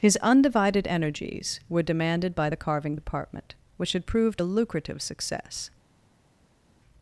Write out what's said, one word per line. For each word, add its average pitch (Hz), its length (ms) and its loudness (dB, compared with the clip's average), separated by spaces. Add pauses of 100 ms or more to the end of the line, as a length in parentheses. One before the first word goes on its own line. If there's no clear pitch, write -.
His 208 220 6
undivided 220 640 6
energies - 800 -4
were 170 140 2
demanded 170 500 0
by 151 160 0
the 156 80 -2
carving 151 400 -4
department, - 640 -10 (220)
which - 160 -4
had 180 120 -2
proved 226 380 0
a 175 40 0
lucrative 185 560 -4
success. - 680 -10 (1300)